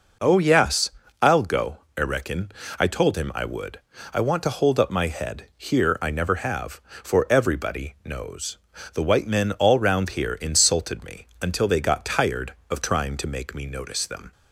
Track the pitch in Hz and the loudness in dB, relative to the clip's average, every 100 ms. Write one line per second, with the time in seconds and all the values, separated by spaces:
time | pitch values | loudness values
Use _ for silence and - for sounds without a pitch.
0 | _ _ 127 190 151 160 80 - - - | _ _ 4 4 6 4 4 0 -4 -8
1 | _ _ 131 165 95 62 57 - _ - | _ _ 4 4 2 -2 -2 -10 _ -6
2 | 69 67 - 80 101 - - - 90 - | -4 -4 -4 -6 -6 -12 -16 -2 -2 2
3 | 165 113 69 60 60 58 50 - _ - | 0 2 -6 -6 -6 -8 -10 -14 _ -20
4 | - - 117 170 156 - 143 127 - 92 | -6 -2 0 0 -2 2 2 4 2 2
5 | 85 - 60 - - _ - 139 82 - | -2 -2 -8 -8 -16 _ 0 2 2 2
6 | 78 78 92 90 127 73 55 - _ - | -2 -2 0 -2 -2 -6 -8 -14 _ -20
7 | - 92 - 127 110 69 53 65 69 _ | 0 2 4 4 4 -2 -4 -6 -12 _
8 | - 64 50 50 - - _ - - - | -12 -10 -10 -10 -12 -12 _ -20 -10 -4
9 | 82 117 110 107 104 - 101 123 104 95 | 2 2 4 0 0 4 4 6 4 2
10 | 92 - 62 60 80 78 - 85 - - | 0 -2 -4 -4 -2 2 4 2 -2 -10
11 | 50 50 - - 90 - 107 85 73 73 | -10 -18 -20 -6 -6 0 2 2 2 -2
12 | - - 110 62 64 - _ 71 - 82 | -2 0 0 -2 -8 -14 _ -6 -2 -2
13 | 71 69 76 67 65 71 69 65 - - | -2 -6 -6 -8 -10 -10 -10 -10 -8 -8
14 | - 50 50 _ _ | -8 -10 -16 _ _